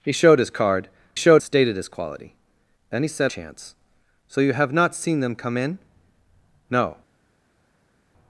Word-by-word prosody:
He 145 - -3
showed 155 +2 +7
his 115 - 0
card 95 -1 -1 0.2
showed 160 -3 +6
stated 130 -7 +1
his 95 - -8
quality. - - -12 0.6
Then - - -3
he 155 - -1
said, 145 -4 -2
chance: 80 - -14 0.5
"So 135 - -4
you 135 -1 +2
have 145 0 0
not 170 +1 +2
seen 170 -3 -2
them 120 -3 -4
come 120 +2 -6
in?" 145 +9 -4 0.9
"No." - - -1
140 Hz, 150 wpm, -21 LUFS, 120-155 Hz, 0.9 s, showed